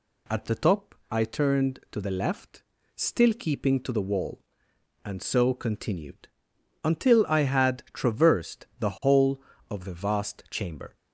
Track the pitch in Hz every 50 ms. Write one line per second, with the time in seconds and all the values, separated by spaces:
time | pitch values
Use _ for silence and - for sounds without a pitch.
0 | _ _ _ _ _ - 113 110 - - 117 - - 165 196 208 _ _ - _
1 | _ _ 113 113 113 110 - - 147 139 139 139 139 135 131 - _ _ - 107
2 | 95 98 95 92 101 147 202 - - _ - - _ _ _ _ _ _ _ -
3 | - - - - 240 240 214 233 - 160 143 - - 139 135 127 131 - 117 110
4 | 95 95 101 95 82 73 - _ _ _ _ _ _ _ _ _ _ _ _ _
5 | _ 101 95 90 - - - 127 123 127 127 - - 120 107 - - 120 98 85
6 | 76 69 - _ - _ _ _ _ _ _ _ _ _ _ _ - 151 165 -
7 | - 262 240 226 202 - 156 156 143 135 139 135 131 131 127 127 - - - -
8 | - 123 107 117 156 165 123 90 80 - - _ - _ _ _ 117 104 98 -
9 | - 139 139 139 135 135 135 135 _ - - _ _ _ 107 98 90 95 87 85
10 | 92 101 107 104 101 - - - - _ - - 104 87 80 69 - - _ _
11 | _ _